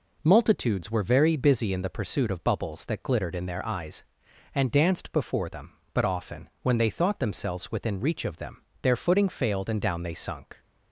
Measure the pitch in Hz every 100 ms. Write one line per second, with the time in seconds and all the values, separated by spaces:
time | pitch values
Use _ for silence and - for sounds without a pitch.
0 | _ _ 151 208 240 - 120 98 85 110
1 | 92 127 156 156 143 127 104 92 92 -
2 | 101 - 113 92 - 101 85 80 - 110
3 | - 120 90 87 92 87 - 95 80 -
4 | _ _ _ - - 143 127 143 170 185
5 | - 156 - 120 85 - - _ _ -
6 | 110 90 - 76 82 _ 131 120 113 -
7 | 180 208 113 - 98 90 - 107 110 98
8 | 131 165 104 80 76 - _ _ 131 123
9 | - 185 202 - 120 98 98 107 95 85
10 | 87 82 - 73 - - _ _ _